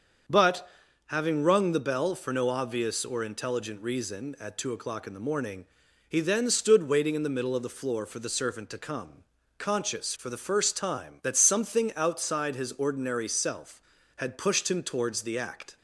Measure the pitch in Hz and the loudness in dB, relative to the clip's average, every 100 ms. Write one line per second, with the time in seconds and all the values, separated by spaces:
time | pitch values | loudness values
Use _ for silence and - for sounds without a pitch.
0 | _ _ - 180 180 180 - - _ _ | _ _ 4 6 6 4 -10 -20 _ _
1 | - 151 156 151 151 196 185 160 135 131 | -6 -2 0 2 4 6 4 2 0 0
2 | 170 180 - 127 123 127 123 120 113 - | 0 -2 -2 0 0 0 -2 0 0 -2
3 | - 123 110 107 127 123 107 104 113 127 | -4 -4 -4 -4 -2 -2 -4 -6 -4 -4
4 | 107 98 139 139 107 - 135 113 123 110 | -4 -8 -10 -10 -10 -6 -6 -4 -6 -6
5 | 110 95 123 151 117 95 90 _ _ _ | -8 -6 -4 -2 -4 -8 -14 _ _ _
6 | _ 160 160 214 240 - 208 220 143 147 | _ 0 2 0 2 0 8 6 8 2
7 | 151 151 151 127 127 127 120 - 135 113 | 4 0 0 0 0 0 -4 -6 -2 -2
8 | 104 120 113 - 127 110 104 107 - 143 | -4 -8 -4 -2 -2 -4 -10 -12 -8 -8
9 | 80 - _ _ _ _ - 208 - 113 | -8 -18 _ _ _ _ -2 0 0 -4
10 | - - 127 120 - 202 196 - 190 131 | -6 -6 -8 -8 0 2 2 0 -2 -4
11 | 78 73 131 127 - 202 214 233 226 156 | -8 -6 -2 4 6 4 2 0 0 2
12 | 165 170 - 156 147 131 127 - 139 139 | 2 2 -2 0 -2 -2 -6 -2 -2 0
13 | 127 120 110 - - 101 73 - _ _ | -2 -2 0 0 -2 -4 -12 -20 _ _
14 | _ - 131 - 202 - - 180 - 131 | _ -6 -6 0 0 2 0 -2 -2 -2
15 | 117 107 117 117 110 - - - | 0 -2 -4 -4 -4 -10 -18 -18